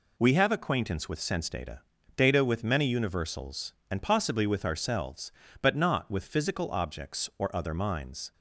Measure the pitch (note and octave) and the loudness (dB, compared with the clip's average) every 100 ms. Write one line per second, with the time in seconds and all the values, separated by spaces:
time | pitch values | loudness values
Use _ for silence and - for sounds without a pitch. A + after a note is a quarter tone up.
0 | _ _ A#2+ D3+ G#3 G#3+ - C3 A2 D#2+ | _ _ 6 6 4 2 0 0 0 -2
1 | - E2+ - F2 - B1 B1+ A#1 _ _ | -4 -6 -2 -2 -2 -8 -10 -14 _ _
2 | _ - C3 C#3 C3 A#2 A#2 C3+ C#3+ A#2+ | _ 4 4 6 4 0 2 2 2 0
3 | G#2+ F2 D#2+ - C2+ - - _ _ F#2+ | 0 -2 -4 -6 -10 -10 -12 _ _ -6
4 | - A3 - A2 G#2 G2+ F#2 E2 - A2 | 2 2 2 0 2 2 0 -2 -2 -2
5 | C2+ C2+ - _ - - C3+ C#3 F3 A2 | -4 -10 -16 _ -20 0 0 2 0 0
6 | - G2 - D3+ D3+ F#3+ E3+ F#2+ E2 - | -2 -6 -2 -2 -2 -4 -4 -2 -4 -6
7 | C#2+ - - _ G2 F2+ D#2+ D#2+ G2+ E2 | -10 -8 -10 _ -4 -2 -4 -2 -2 -4
8 | C2 C#2 - _ | -6 -12 -14 _